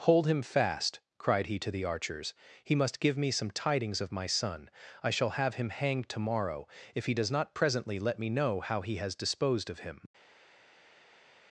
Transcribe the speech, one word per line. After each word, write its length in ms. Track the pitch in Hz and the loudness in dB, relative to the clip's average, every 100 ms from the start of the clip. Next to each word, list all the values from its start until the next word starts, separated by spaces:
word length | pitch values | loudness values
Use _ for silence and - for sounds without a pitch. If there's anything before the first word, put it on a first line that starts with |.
"'Hold 200 | - 165 | 8 8
him 160 | 156 156 | 6 2
fast,' 580 | 123 143 107 78 - - _ _ | 2 2 2 0 -4 -6 _ _
cried 260 | - 101 | 2 2
he 140 | 90 101 | 2 -2
to 100 | 110 | -2
the 160 | 95 | -2
archers; 480 | 92 82 - 78 71 - - - | -2 -2 -4 -8 -10 -14 -20 -20
'he 100 | - | 0
must 260 | 147 135 - | 2 2 2
give 200 | 147 139 | 0 2
me 100 | 143 | 0
some 220 | - 107 | 0 -2
tidings 500 | - 156 143 110 98 | -2 0 0 0 -4
of 100 | 98 | -4
my 140 | 98 | -4
son; 420 | 92 - 110 80 69 - - - | -2 -2 -2 -4 -12 -20 -20 -4
I 80 | 120 | -2
shall 180 | - 117 | 0 0
have 240 | - 135 | 0 -2
him 140 | - 117 | 0 -4
hanged 400 | - 143 135 123 | -2 -2 -2 -4
tomorrow, 580 | 113 107 113 95 76 - - - | -4 0 0 -2 -4 -10 -18 -8
if 100 | 123 | -4
he 80 | 120 | -2
does 160 | 120 107 | 0 0
not 240 | 143 156 | 0 -2
presently 460 | - 156 123 110 101 | 0 2 2 -2 -2
let 180 | 107 113 | -2 0
me 100 | 113 | -2
know 340 | 123 143 95 | 0 0 0
how 200 | - 110 | -2 -4
he 140 | 95 | -2
has 180 | 101 98 | -4 -4
disposed 560 | - - - 139 120 - | -4 -4 0 0 0 -2
of 120 | 87 | -8
him.' 260 | 90 73 - - - - - - - - - - - - - - - | -10 -12 -18 -20 -20 -20 -20 -20 -20 -20 -20 -20 -20 -20 -20 -20 -20